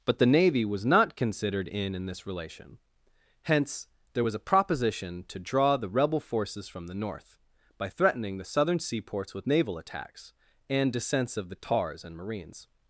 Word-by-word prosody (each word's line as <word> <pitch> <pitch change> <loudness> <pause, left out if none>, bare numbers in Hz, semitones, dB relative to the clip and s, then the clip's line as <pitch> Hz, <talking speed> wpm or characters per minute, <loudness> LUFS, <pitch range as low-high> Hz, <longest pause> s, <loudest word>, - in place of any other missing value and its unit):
But - - +2
the 125 - +6
navy 140 -2 +6
was 100 -1 -3
not 200 - +6
considered 100 -5 -2
in 100 +1 -3
in 95 0 -6
this 90 0 -9
relation. 90 -5 -10 0.6
Hence, 150 -3 +1 0.3
there 120 - +1
was 115 -2 0
a 110 - -8
proposition 120 - +2
to 95 - -11
draw 135 +9 +3
the 105 -8 -6
rebel 145 - +2
forces 105 -3 -4
from 90 -3 -11
the 90 - -11
North, 105 0 -8 0.4
by - - -5
threatening 105 -6 +1
the 95 - -10
Southern 145 - +2
seaports 105 - -5
with 95 +5 -10
naval 145 - +2
attacks, 80 - -12 0.3
and 135 -1 +2
descents 120 0 -1
of 100 -4 -5
the 95 - -12
tars - - -2
and 85 -1 -13
marines. 95 +1 -10
110 Hz, 175 wpm, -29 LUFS, 95-135 Hz, 0.6 s, the